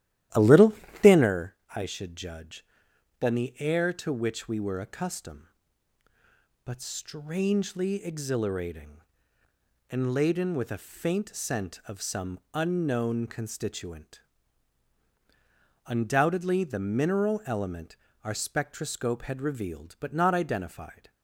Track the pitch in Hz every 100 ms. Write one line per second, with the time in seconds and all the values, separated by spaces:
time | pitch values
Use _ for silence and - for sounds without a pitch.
0 | _ _ _ 117 107 156 220 - - -
1 | 202 180 113 92 85 _ _ - 95 -
2 | 95 85 90 80 82 - _ _ _ _
3 | _ _ 123 120 127 - 147 165 175 175
4 | 165 123 113 110 - 110 101 92 101 -
5 | 180 - - 73 76 _ _ _ _ _
6 | _ _ _ _ _ _ - 123 - -
7 | - 156 151 175 196 202 185 180 190 196
8 | 175 156 139 123 107 95 87 80 73 73
9 | _ _ _ _ _ _ _ _ _ 127
10 | 127 127 156 170 185 160 113 101 - -
11 | 170 185 214 - - 120 92 - - 98
12 | - 101 92 92 _ 151 165 180 160 120
13 | 117 117 117 - 110 - 110 - 87 80
14 | 78 - _ _ _ _ _ _ _ _
15 | _ _ _ _ _ _ _ _ - 120
16 | 110 139 156 180 180 185 170 107 98 113
17 | 156 196 208 214 214 107 95 85 82 -
18 | _ _ 107 107 - 151 143 - 151 -
19 | 123 120 - 131 143 131 95 76 80 -
20 | 135 147 180 180 156 110 87 - - -
21 | - _